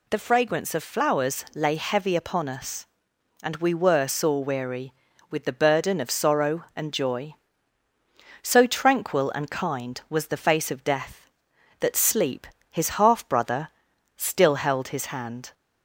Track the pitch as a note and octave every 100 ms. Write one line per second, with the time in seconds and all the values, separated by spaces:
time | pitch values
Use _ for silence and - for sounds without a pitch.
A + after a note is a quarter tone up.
0 | _ G#3+ - A#3+ A#3 F3 - E3 - -
1 | D4 F3+ C3 - - D3 D3+ D#3 - G#3
2 | G3 E3+ - F#3 C#3+ C3 - - - _
3 | _ _ _ _ - D#3 E3+ E3 F#3 D#3
4 | C3+ - E3 C#3+ C#3 C3+ B2+ B2+ C3 _
5 | _ _ _ D3+ C#3+ C3 D#3 D#3 F#3 F#3
6 | A#2+ - D3+ D3 D3 E3 - - D#3 C#3+
7 | C3+ B2 D3+ - _ _ _ _ _ _
8 | _ _ - - - B3 B3 - C4 C4
9 | - C#3+ C3+ C#3 D3 - F3+ C3+ B2 B2
10 | _ D#3 - D3+ - D#3+ - C#3 - C3+
11 | - - _ _ _ _ _ _ - -
12 | - A3+ D#3 - - _ _ - D#3+ -
13 | G#3+ A#3 - B2 A#2 B2 D#3 _ _ _
14 | _ _ - - E3+ C#3 D3 C3 C3 C#3
15 | - C3+ A#2 A#2+ - _ _ _